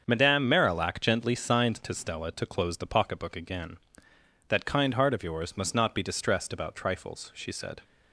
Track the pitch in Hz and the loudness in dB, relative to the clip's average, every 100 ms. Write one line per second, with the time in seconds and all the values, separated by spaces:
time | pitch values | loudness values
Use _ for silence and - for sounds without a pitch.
0 | - 117 139 143 127 165 131 85 82 - | 2 4 6 6 4 4 4 2 -2 0
1 | - 117 113 120 - 120 120 110 - 117 | 2 2 2 -2 2 2 4 0 -6 -6
2 | - 80 82 - - - 87 82 - 113 | -6 -4 -6 -4 -4 -2 -2 -2 0 0
3 | 101 - 85 87 85 92 82 85 _ - | 2 -4 -8 -8 -8 -8 -8 -14 _ -20
4 | _ _ _ _ _ - - 143 139 120 | _ _ _ _ _ -2 2 2 2 2
5 | 139 117 87 80 85 - 92 117 113 - | 2 2 -4 -4 -6 -4 0 2 2 0
6 | 92 - - 92 - - 80 - 95 92 | -4 -2 0 0 -2 -8 -8 -4 -4 -4
7 | - - - - - - - - _ _ | -8 -12 -14 -12 -10 -8 -10 -12 _ _
8 | _ | _